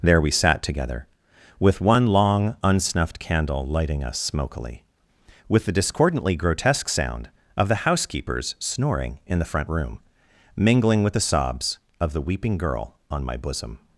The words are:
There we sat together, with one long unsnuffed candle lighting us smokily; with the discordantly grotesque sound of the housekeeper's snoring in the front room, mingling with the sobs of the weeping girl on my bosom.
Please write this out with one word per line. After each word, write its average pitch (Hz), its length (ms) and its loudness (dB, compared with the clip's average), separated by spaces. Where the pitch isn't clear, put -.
There 85 160 6
we 76 120 2
sat - 320 2
together, 62 440 -6
with 95 200 4
one 117 280 4
long 101 560 2
unsnuffed 92 560 0
candle 71 480 -2
lighting 76 360 -2
us 65 160 -8
smokily; - 640 -6
with 110 180 2
the 104 60 -2
discordantly 98 640 0
grotesque 85 540 0
sound 60 400 -4
of 98 120 2
the 104 180 0
housekeeper's - 720 -2
snoring 69 680 -4
in 90 100 0
the 82 80 2
front 76 240 -4
room, 73 320 -4
mingling 110 480 4
with 104 100 0
the 110 80 -2
sobs 65 580 -2
of 80 140 -2
the 80 80 -2
weeping 95 360 -2
girl 67 380 -4
on 71 140 -4
my 62 120 -6
bosom. 62 420 -8